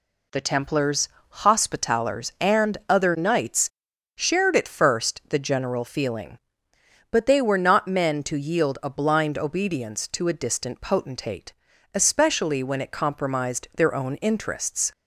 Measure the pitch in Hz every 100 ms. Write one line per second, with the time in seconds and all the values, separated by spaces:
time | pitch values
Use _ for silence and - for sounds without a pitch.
0 | _ _ _ 139 - 139 139 151 143 143
1 | - _ _ - 202 220 - 151 - 117
2 | 117 85 - _ 185 220 214 202 - 190
3 | 180 165 180 233 117 - - _ _ _
4 | _ - - 349 381 320 - - 156 113
5 | - - _ 147 135 135 127 123 120 -
6 | 135 110 71 - _ _ _ _ _ _
7 | _ 233 226 277 233 196 180 202 - 185
8 | 170 147 139 147 143 170 147 135 143 135
9 | 147 156 156 143 147 170 202 147 110 107
10 | - - 175 160 120 - 123 - - 196
11 | - 127 117 92 - _ _ _ _ 196
12 | - - 311 - 170 139 131 135 131 -
13 | 147 143 139 131 127 123 - - 147 135
14 | 131 143 214 220 - - - - - _